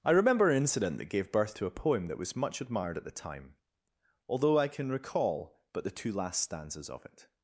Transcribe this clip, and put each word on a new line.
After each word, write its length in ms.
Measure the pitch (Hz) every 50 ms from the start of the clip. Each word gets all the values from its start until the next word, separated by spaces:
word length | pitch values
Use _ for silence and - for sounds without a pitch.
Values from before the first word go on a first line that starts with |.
| -
"I 80 | 139
remember 380 | 165 185 208 254 254 226 208 175
an 80 | 139
incident 400 | 135 143 139 - 135 101 90 73 -
that 60 | -
gave 260 | - - 101 92 -
birth 240 | - 107 107 107 -
to 120 | - 101
a 40 | 90
poem 360 | - - - 160 139 104 90 85
that 100 | 80 60
was 180 | 87 - -
much 240 | 127 139 - - -
admired 380 | 135 120 120 104 90 87 82 -
at 60 | -
the 60 | -
time, 460 | - - - 85 78 69 69 65 71 _ _ _ _ _ _ _ _ _ _ _ _ _ _ -
although 300 | - 127 143 151 151 151
I 100 | 143 143
can 220 | - - 139 131
recall 680 | 131 131 135 - - 175 135 98 80 71 73 - _ _ _ _
but 120 | - 90 -
the 60 | 98
two 220 | - - - 120
last 300 | 101 98 92 90 - -
stanzas 480 | - - 85 80 78 76 - 78 73 -
of 160 | 65 64 -
it. 220 | - _ - - _ _ _